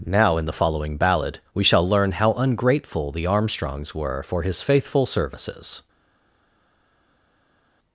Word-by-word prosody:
Now 100 -1 +3
in 80 - -3
the 80 - -5
following 75 -2 -2
ballad 90 0 0
we 100 - -1
shall 85 -3 +6
learn 100 0 +2
how 110 +5 +2
ungrateful 125 - 0
the 85 +2 -5
Armstrongs 90 -8 -2
were 70 -3 -5
for 85 +2 -4
his 95 -2 +1
faithful 140 0 +2
services. - - -4
90 Hz, 130 wpm, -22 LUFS, 80-110 Hz, -, shall